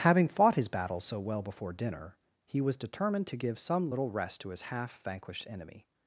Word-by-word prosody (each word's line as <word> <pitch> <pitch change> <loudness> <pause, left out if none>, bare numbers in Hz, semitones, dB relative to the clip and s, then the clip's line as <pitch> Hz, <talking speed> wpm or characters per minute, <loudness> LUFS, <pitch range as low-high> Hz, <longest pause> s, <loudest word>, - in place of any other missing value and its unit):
Having 170 -1 +8
fought 210 +7 +8
his 125 - +3
battle 90 -2 -2
so 105 +3 -2
well 105 +1 -3
before 100 -3 -7
dinner, 115 +5 -6 0.3
he 140 - -1
was 135 -1 +2
determined 195 - -1
to 130 - -5
give 120 -2 -2
some 175 -3 +1
little 130 -1 -1
rest 100 -3 -3
to 95 - -9
his 90 0 -4
half 120 0 -6
vanquished 95 -1 -7
enemy. - - -13
120 Hz, 210 wpm, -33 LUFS, 100-165 Hz, 0.3 s, Having